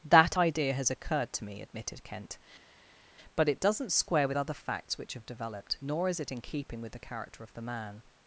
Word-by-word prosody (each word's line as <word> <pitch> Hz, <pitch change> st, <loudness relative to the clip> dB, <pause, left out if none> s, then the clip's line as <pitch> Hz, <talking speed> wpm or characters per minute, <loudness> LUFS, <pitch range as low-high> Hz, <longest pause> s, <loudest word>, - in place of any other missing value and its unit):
"That 165 Hz, +3 st, +9 dB
idea 155 Hz, -6 st, +4 dB
has 135 Hz, -2 st, +4 dB
occurred -, -, -2 dB
to -, -, -2 dB
me," 105 Hz, 0 st, -9 dB
admitted -, -, -9 dB
Kent. -, -, -10 dB, 1.0 s
"But 160 Hz, -1 st, +5 dB
it 145 Hz, -, +2 dB
doesn't 210 Hz, +1 st, +3 dB
square 150 Hz, -5 st, +5 dB
with 135 Hz, +1 st, -1 dB
other 145 Hz, +2 st, 0 dB
facts -, -, -4 dB
which -, -, -7 dB
have 120 Hz, -, -12 dB
developed, 115 Hz, -4 st, -5 dB
nor 150 Hz, +6 st, 0 dB
is 180 Hz, -1 st, 0 dB
it 150 Hz, -3 st, -4 dB
in 120 Hz, -2 st, -6 dB
keeping 140 Hz, -5 st, -6 dB
with 115 Hz, 0 st, -9 dB
the 120 Hz, -, -13 dB
character 115 Hz, -1 st, -9 dB
of 110 Hz, -, -19 dB
the 115 Hz, -, -10 dB
man." 110 Hz, -3 st, -7 dB
135 Hz, 210 wpm, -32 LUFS, 115-160 Hz, 1.0 s, That